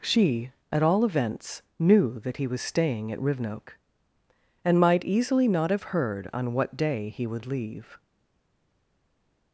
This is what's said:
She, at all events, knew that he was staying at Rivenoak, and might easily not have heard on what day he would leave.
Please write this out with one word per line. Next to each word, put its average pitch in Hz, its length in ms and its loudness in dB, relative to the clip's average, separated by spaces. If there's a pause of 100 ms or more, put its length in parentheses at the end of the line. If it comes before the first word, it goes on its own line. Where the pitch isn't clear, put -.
She, 131 480 2 (200)
at 151 100 0
all 185 240 4
events, 135 560 -4 (160)
knew 165 440 4
that 127 160 -6
he 139 120 -4
was 123 140 -4
staying 117 500 -2
at 107 80 -6
Rivenoak, 123 580 -4 (840)
and 175 160 4
might 175 240 4
easily 247 460 0
not 165 220 0
have 202 200 -4
heard 107 420 -4
on 123 200 -4
what 131 240 -2
day 131 320 -2
he 120 180 -6
would 113 180 -6
leave. 117 540 -8 (1500)